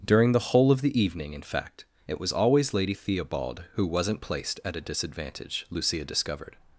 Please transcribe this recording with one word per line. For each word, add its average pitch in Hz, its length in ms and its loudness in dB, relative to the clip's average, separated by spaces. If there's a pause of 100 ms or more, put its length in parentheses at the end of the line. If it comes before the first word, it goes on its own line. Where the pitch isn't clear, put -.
During 113 280 6
the 120 80 4
whole 131 320 6
of 131 100 4
the 139 180 0
evening, 82 340 -2
in 71 100 -12
fact, - 420 -8 (220)
it 78 120 -4
was 85 120 -4
always 131 420 4
Lady 98 200 0
Theobald 78 720 -4 (100)
who 101 120 2
wasn't 87 360 -2
placed - 420 -6
at 90 120 -6
a 82 40 -6
disadvantage, - 920 -8
Lucia 82 340 -4
discovered. - 520 -6 (240)